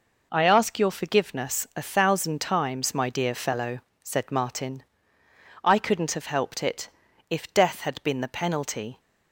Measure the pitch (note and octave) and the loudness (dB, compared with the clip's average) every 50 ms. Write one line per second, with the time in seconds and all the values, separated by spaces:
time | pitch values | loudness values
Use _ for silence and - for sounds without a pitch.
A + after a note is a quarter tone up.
0 | _ _ _ _ _ _ - D#3+ D#3+ F3 G3 A3+ A3+ - - - G#3 F#3+ - - | _ _ _ _ _ _ 0 2 6 6 6 6 6 2 0 0 0 0 0 -4
1 | F#3 - - G#3 F#3 - - C3+ B2 C#3 - - - - _ E3 D3+ - - G3 | -6 2 2 2 2 2 -6 -6 -6 -4 -4 -6 -6 -6 _ -10 -10 0 2 4
2 | F#3+ F#3+ G3 F#3+ - E3 D#3 C#3+ - - G3 F3 D3+ C3 C3 C3 B2+ - - C#3+ | 4 4 4 2 0 -4 -4 -4 -2 -2 0 0 0 -2 -4 -4 -4 -2 0 0
3 | B2+ B2 - C3+ B2+ B2 A#2+ - - C3+ B2 A#2+ A#2+ A#2+ B2 B2 _ _ _ _ | -2 0 0 -2 -2 -2 -2 -2 -2 -2 -2 -2 -4 -6 -6 -8 _ _ _ _
4 | _ - - C#3 B2 - C#3 C3 B2+ A#2+ - - C3+ C3 C3+ C3+ - _ _ _ | _ -2 -2 -2 -2 0 0 0 0 -2 -4 -8 -8 -8 -8 -10 -14 _ _ _
5 | _ _ _ _ _ _ _ _ _ - - - - F3 G3 G#3+ - - G#3 E3+ | _ _ _ _ _ _ _ _ _ -20 -20 0 4 4 4 4 4 0 0 0
6 | E3 D#3 - D#3+ - - D3+ C#3 C3 - - - - C3+ - - - - _ _ | 0 -4 -4 -8 -6 -2 -2 -2 -2 -2 -6 -4 -4 -4 -4 -4 -12 -16 _ _
7 | _ _ _ _ _ _ E3 D#3+ - - _ G3+ F#3 E3 - - - D3+ C3 - | _ _ _ _ _ _ -6 -6 -6 0 _ 4 4 4 2 -4 -6 -6 -6 -4
8 | _ D3+ C3+ C3 B2+ - - - F3 F3 E3+ D3 C#3 - - B2+ G#2+ A2+ B2+ _ | _ -4 -2 -2 -4 -6 -4 -4 -2 0 0 -2 -2 -4 -6 -6 -8 -10 -12 _
9 | _ _ _ _ _ _ | _ _ _ _ _ _